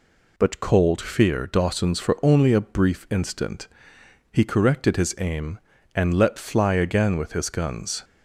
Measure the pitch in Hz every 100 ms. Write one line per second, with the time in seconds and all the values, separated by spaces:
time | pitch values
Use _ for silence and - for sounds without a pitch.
0 | _ _ _ _ 98 - - 104 85 85
1 | - - 101 67 65 95 90 - 90 85
2 | - - 147 147 135 110 104 - 92 90
3 | - 98 87 - 55 - - _ - -
4 | - _ _ - 107 110 110 151 107 95
5 | 85 - 90 80 76 92 _ _ _ -
6 | 87 87 110 - - 113 101 92 87 104
7 | 107 85 78 87 - - 80 58 53 -
8 | - _